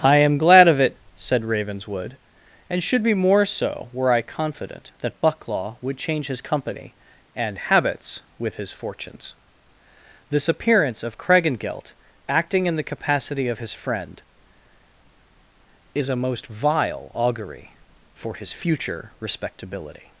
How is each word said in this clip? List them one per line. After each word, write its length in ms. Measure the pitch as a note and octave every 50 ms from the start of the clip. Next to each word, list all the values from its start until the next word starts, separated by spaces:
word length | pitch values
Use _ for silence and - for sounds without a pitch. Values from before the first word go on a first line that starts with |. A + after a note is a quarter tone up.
| -
"I 120 | C3+ C#3+
am 220 | D3 D3 D3 D3 C#3
glad 280 | D#3 F3 F#3 F#3 F3+
of 120 | F3 D3+ C3+
it," 200 | C3+ A#2+ - - _ - _
said 300 | - - - C3 A#2+ A2
Ravenswood, 720 | A2+ A2+ G#2+ G#2 G2+ G2+ G2 - G#2+ G2+ F#2 F#2 A#2+ C3 - _ _ _ _ _ _ _ _ _ _
"and 120 | F3+ F3+
should 220 | - - - B3 G#3+
be 100 | A#3 G#3+
more 320 | F#3+ F#3 F#3 G3 G#3 G3+
so, 440 | - - - B2 G#2 - - - A#2+ -
were 180 | B2+ C3 B2+
I 120 | B2 A#2+ A2+
confident 680 | - - - D#3 D#3 D3+ - G2+ - - - _ - _ _
that 200 | - A#2 - _
Bucklaw 560 | - D#3+ D3 _ - - G#2+ F#2+ F#2 G#2+ A#2 -
would 200 | - C3 C3+ C3
change 260 | - - D#3 D3+ C#3+
his 160 | - C3 B2
company 540 | - - D#3 C#3+ - - G#2 - - A2+ _ _ _ _ _ _ _ _ _
and 220 | - A#2 G#2+ G2+
habits 680 | F#2 - - F#3+ F#3 C3 G2+ - - - - - - _ _ _ _
with 160 | A#2+ A2 -
his 160 | - G#2 F#2+
fortunes. 640 | - - - G#2+ F#2+ - - - - - - - - _ _ _ _ _ _ _ _ _ _ _ _ _ _ - - _ _ _
This 180 | C#3+ D3 - -
appearance 540 | D#3+ - - A3+ A#3 G3+ D#3+ C3 A2+ - -
of 160 | A#2+ - -
Craigengelt, 760 | - - F3+ F3+ E3 D#3+ C3 G#2+ - F#2+ F#2 G2+ - - - _ _ _ _ _ _
acting 380 | - C#3 D#3 E3 - - F#3+ F#3
in 120 | F3 E3
the 120 | D#3 D3 -
capacity 580 | C#3+ - - - D3 C#3 - - C#3+ C#3 C3
of 120 | B2 A#2 -
his 160 | A#2 A2 -
friend, 480 | - - C3 A#2+ G2 F2 E2+ F2 - _ _ _ _ _ _ _ _ _ _ _ _ _ _ _ _ _ _ _ _ _ _ _ _ _ _ _ _ _ _ _ _ _ _ _
is 160 | D3 C3+ C3+
a 60 | C3
most 320 | B2 B2+ C3 B2+ - -
vile 640 | - G#2+ G#2+ A#2+ D3 D#3 D#3+ B2 F2+ D2+ C2+ C2+ - -
augury 600 | A2 A#2+ B2 A#2+ A2+ G#2 E2 C#2+ B1+ - - - _ - _ _ _ _ _ _
for 200 | - - A#2 G2+
his 180 | - G#2+ F#2 -
future 580 | - - E3+ D#3+ - - - F2 E2 - A2 - _
respectability." 880 | A2 G#2 - - - F#2 _ - F#2 F#2 G2 F#2+ D#2 D2 D#2 D2+ - - _ _